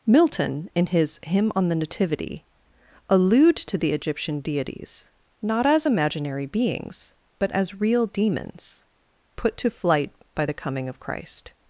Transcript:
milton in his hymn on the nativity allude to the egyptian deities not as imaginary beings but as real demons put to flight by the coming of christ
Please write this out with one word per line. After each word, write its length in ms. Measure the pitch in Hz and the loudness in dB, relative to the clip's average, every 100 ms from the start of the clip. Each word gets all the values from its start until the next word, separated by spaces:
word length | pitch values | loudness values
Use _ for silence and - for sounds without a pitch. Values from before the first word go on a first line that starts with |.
milton 640 | - 262 339 - 143 135 170 | 6 6 6 2 -4 -4 -4
in 120 | 175 175 | -2 2
his 340 | 175 151 - | 2 2 -2
hymn 280 | 156 185 214 | -2 0 2
on 140 | 196 180 | 0 0
the 80 | 160 | 0
nativity 680 | 156 - 185 151 - - _ _ _ _ _ - - | -2 -2 -2 -2 -6 -10 _ _ _ _ _ -20 0
allude 480 | 190 185 240 320 320 | 4 6 6 6 4
to 220 | - 180 | -4 -2
the 140 | 156 | 0
egyptian 480 | 151 156 147 - 147 | -2 -4 -6 -4 -4
deities 720 | 139 147 131 - - - - _ _ _ | -4 -4 -4 -8 -12 -12 -16 _ _ _
not 240 | 208 220 269 | -2 0 4
as 200 | 311 | 4
imaginary 640 | 311 208 151 156 147 139 139 | 2 2 0 -2 -4 -4 -4
beings 680 | 214 240 - - - - _ _ _ | 0 0 -2 -8 -12 -16 _ _ _
but 120 | 196 | -2
as 280 | 190 185 196 | 0 -2 -2
real 260 | 214 240 226 | 0 2 0
demons 800 | - 214 147 50 - - - _ _ _ _ _ - | 0 0 0 -6 -14 -18 -20 _ _ _ _ _ -4
put 220 | 226 - | -2 0
to 120 | 240 | -4
flight 420 | - 180 151 143 _ _ - | 0 2 2 0 _ _ -4
by 100 | |
the 100 | 147 | -4
coming 340 | 147 - 135 131 | -4 -6 -4 -6
of 120 | - | -10
christ 540 | - - 165 - - _ | -10 -10 -10 -14 -16 _